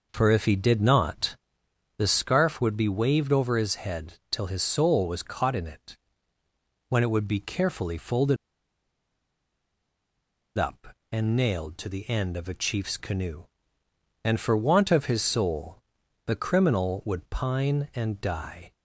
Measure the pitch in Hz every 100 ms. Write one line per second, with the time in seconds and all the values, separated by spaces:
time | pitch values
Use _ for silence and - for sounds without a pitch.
0 | _ - 107 110 - 98 120 113 107 135
1 | 76 - - - _ _ _ _ _ -
2 | 104 - - 135 160 - 117 104 107 98
3 | 120 151 139 139 123 117 107 - 98 82
4 | 82 - _ - 92 92 - - 165 135
5 | 87 87 - - 127 117 80 - - -
6 | _ _ _ _ _ _ _ _ _ 123
7 | 120 110 104 101 - - 185 - 87 85
8 | - 123 139 135 _ _ _ _ _ _
9 | _ _ _ _ _ _ _ _ _ _
10 | _ _ _ _ _ 104 73 - - -
11 | _ 113 110 117 123 87 80 78 104 95
12 | 104 113 92 85 82 90 - 104 - -
13 | - 95 90 80 - _ _ _ _ _
14 | _ _ 113 113 - 110 117 185 196 160
15 | - 117 - 120 92 78 73 - _ _
16 | _ _ - 110 - 185 185 104 92 92
17 | - 90 - - 131 131 139 143 143 -
18 | 110 101 98 82 73 82 - _